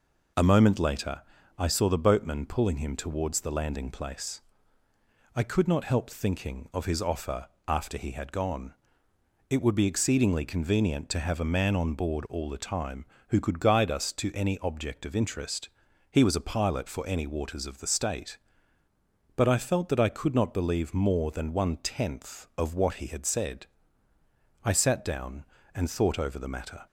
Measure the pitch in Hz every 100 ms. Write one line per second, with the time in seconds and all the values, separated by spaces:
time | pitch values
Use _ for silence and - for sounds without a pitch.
0 | _ _ _ - 90 101 110 90 78 69
1 | - 67 _ _ _ - 87 - 101 90
2 | 95 104 - 73 73 - 110 71 73 69
3 | - 76 78 - 82 76 76 67 65 -
4 | 71 69 - - _ _ _ _ _ _
5 | _ _ _ - 113 180 180 160 - 123
6 | - - 104 87 - 67 - 92 92 82
7 | 87 78 - 64 - _ - 76 - -
8 | 73 67 71 98 92 71 65 _ _ _
9 | _ _ _ _ _ 135 117 107 98 -
10 | - 131 113 82 73 90 80 107 104 71
11 | 78 87 80 82 80 90 98 95 82 76
12 | 85 78 - 85 76 69 - 92 71 65
13 | - _ _ 104 - 85 110 110 101 71
14 | - - 101 98 98 95 92 78 76 -
15 | - - 113 - 69 - - _ _ _
16 | _ 139 113 85 - 113 101 67 64 -
17 | - 90 73 76 69 73 67 67 - -
18 | 110 71 - - _ _ _ _ _ _
19 | _ _ _ - 123 123 - 180 175 123
20 | 110 - 156 123 107 98 87 87 82 95
21 | 98 90 78 82 80 87 92 80 - -
22 | 101 65 - - - - 82 87 92 -
23 | 65 73 - 117 85 - - _ _ _
24 | _ _ _ _ _ _ 113 92 135 120
25 | - 71 64 69 - - _ - 87 -
26 | 101 82 71 65 65 64 - - -